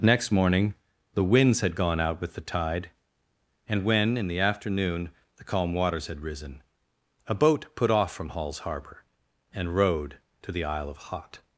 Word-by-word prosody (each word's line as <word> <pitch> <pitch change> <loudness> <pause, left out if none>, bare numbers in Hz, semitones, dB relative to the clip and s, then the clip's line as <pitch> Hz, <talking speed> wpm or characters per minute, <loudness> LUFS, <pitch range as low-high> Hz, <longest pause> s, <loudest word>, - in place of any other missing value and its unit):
Next 120 +2 +5
morning 95 +1 +4 0.4
the 100 - +2
winds 125 +4 +6
had 90 -5 0
gone 85 -3 0
out 80 0 -1
with - - -6
the - - -9
tide, 85 +1 -3 0.8
and 100 -2 0
when 110 +2 +4
in 115 - -2
the 90 0 -3
afternoon 95 -4 0 0.3
the - - -19
calm 90 -2 -1
waters 90 -3 0
had 75 -3 -9
risen, 75 -2 -10 0.6
a 110 - -1
boat 150 +5 +3
put 115 -2 +2
off 105 -5 +3
from - - -9
Hall's - - -6
Harbor - - -9 0.5
and 85 -1 -4
rowed 80 -8 +1 0.3
to - - -8
the 85 -1 -2
Isle 75 -2 -4
of 70 - -12
Haut. 75 - -11
90 Hz, 175 wpm, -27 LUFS, 85-105 Hz, 0.8 s, winds